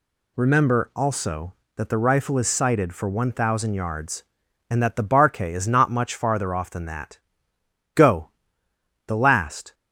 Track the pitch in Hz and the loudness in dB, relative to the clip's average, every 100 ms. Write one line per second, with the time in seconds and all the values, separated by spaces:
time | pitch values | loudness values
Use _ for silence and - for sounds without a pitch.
0 | _ _ _ - 127 147 143 120 - - | _ _ _ 0 2 4 4 2 0 -4
1 | 139 135 - 78 87 _ _ - 110 113 | -4 -2 -6 -6 -10 _ _ -10 -4 0
2 | 120 135 - 135 113 - 127 113 90 - | 2 0 0 -2 -2 -2 0 0 -4 -4
3 | 101 101 123 117 113 113 110 98 87 78 | -6 -2 -4 -2 -2 0 -2 -4 -4 -6
4 | 80 - _ _ _ _ _ 120 117 - | -10 -12 _ _ _ _ _ 0 0 -2
5 | 101 135 147 - 85 90 101 123 131 120 | 2 4 4 2 -6 -4 0 2 2 0
6 | 120 - 117 107 95 90 90 90 82 78 | -4 -4 -2 -2 -2 -4 -6 -8 -8 -10
7 | - - _ _ _ _ _ _ _ - | -12 -18 _ _ _ _ _ _ _ 6
8 | 147 87 78 _ _ _ _ _ _ _ | 6 6 -6 _ _ _ _ _ _ _
9 | - 110 135 120 78 - - _ _ | -6 2 4 4 0 -12 -18 _ _